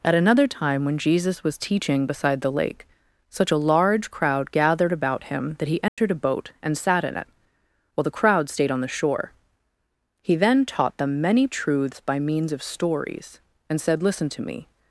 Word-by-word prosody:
At 165 0 +4
another 230 +11 +6
time 140 - -1
when 145 +1 -1
Jesus 175 +4 +1
was 155 -3 -2
teaching 145 -9 0
beside 140 -2 -1
the 135 - 0
lake, 145 - -3 0.4
such 190 -2 0
a 150 -2 +2
large 185 +8 +3
crowd 135 -4 -1
gathered 165 +3 +3
about 135 -6 -2
him 145 +4 -5
that 155 - -3
he 165 +3 -2
entered 210 0 0
a 165 -6 -4
boat 135 - -2
and 155 0 -1
sat 180 +3 +1
in - - -4
it, - - -7 0.7
while - - -1
the - - -2
crowd 200 - +3
stayed 140 0 0
on 130 -1 -1
the 130 - -3
shore. - - -2 0.9
He 175 - +3
then 240 +10 +4
taught - - -1
them 140 +1 -2
many 230 - +4
truths 140 - -2
by 135 +1 -1
means 155 +2 -1
of 145 -2 -5
stories, 165 -4 -5 0.3
and 155 0 -1
said, 160 +1 0
"Listen 190 -5 0
to - - -8
me. - - -9
155 Hz, 195 wpm, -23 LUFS, 140-180 Hz, 0.9 s, another